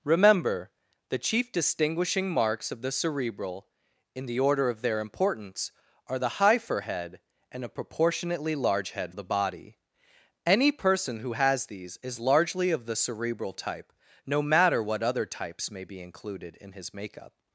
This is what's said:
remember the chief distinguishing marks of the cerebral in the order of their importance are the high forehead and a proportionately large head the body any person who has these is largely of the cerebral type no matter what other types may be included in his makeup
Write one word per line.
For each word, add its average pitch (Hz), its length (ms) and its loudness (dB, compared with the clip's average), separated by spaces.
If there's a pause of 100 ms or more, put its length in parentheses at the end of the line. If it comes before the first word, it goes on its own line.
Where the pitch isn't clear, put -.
remember 151 680 4 (380)
the 127 100 -2
chief 233 320 -2
distinguishing 175 760 0
marks 113 420 0
of 117 100 -8
the 131 100 -4
cerebral 107 760 -2 (480)
in 135 100 -8
the 120 140 -2
order 135 280 4
of 113 140 -2
their 113 180 0
importance 107 720 -4 (360)
are 131 100 -4
the 127 200 -2
high 208 200 6
forehead 98 640 -4 (320)
and 127 120 -8
a 120 60 -8
proportionately 160 880 -2
large 101 360 0
head 90 240 -6
the 95 120 -10
body 98 540 -2 (680)
any 240 260 6
person 185 500 0
who 120 120 -6
has 135 340 2
these 90 360 -12
is 127 160 -8
largely 170 520 2
of 123 160 -2
the 113 100 -2
cerebral 113 560 -4
type - 400 -8 (340)
no 147 160 0
matter 151 400 4
what 107 200 0
other 120 220 0
types - 460 -8
may 95 120 -8
be 92 160 -12
included 90 580 -10
in 101 160 -16
his 92 200 -12
makeup - 400 -12 (220)